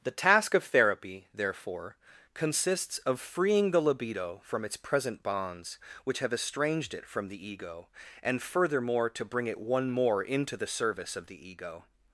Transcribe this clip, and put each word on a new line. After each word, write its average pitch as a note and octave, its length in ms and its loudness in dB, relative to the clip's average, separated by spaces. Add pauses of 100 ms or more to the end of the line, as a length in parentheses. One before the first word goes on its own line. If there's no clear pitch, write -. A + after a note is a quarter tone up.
The B2+ 80 -4
task - 440 6
of F#3 80 4
therapy, G2 680 2
therefore, F#2+ 640 -6 (360)
consists - 680 -2
of C3 200 0
freeing G3+ 520 2
the E3+ 100 6
libido A2+ 600 0
from A2+ 220 -4
its G#2 120 -6
present C3 460 -2
bonds, F#2 540 -4 (260)
which C3 160 -2
have B2 120 0
estranged D3 640 -2
it - 120 -10
from G#2 220 -4
the F#2+ 180 -12
ego, F#2 420 -10 (360)
and B2 180 0
furthermore A#2+ 680 2
to - 160 -6
bring A#2+ 220 -2
it G2+ 120 -4
one B2+ 320 0
more A#2+ 320 4
into C3+ 320 -2
the G2+ 120 -4
service - 480 -2
of F2 120 -10
the E2+ 200 -16
ego. F2 360 -12 (300)